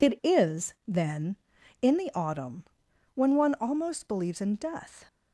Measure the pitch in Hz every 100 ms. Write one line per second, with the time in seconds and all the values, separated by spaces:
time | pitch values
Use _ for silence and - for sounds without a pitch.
0 | 285 - 320 277 170 160 - - - 175
1 | 156 151 160 196 _ _ - _ 247 320
2 | 381 - 156 151 127 147 - _ _ _
3 | _ - 269 285 294 277 233 294 339 320
4 | - 196 175 170 202 208 320 330 - -
5 | - _ _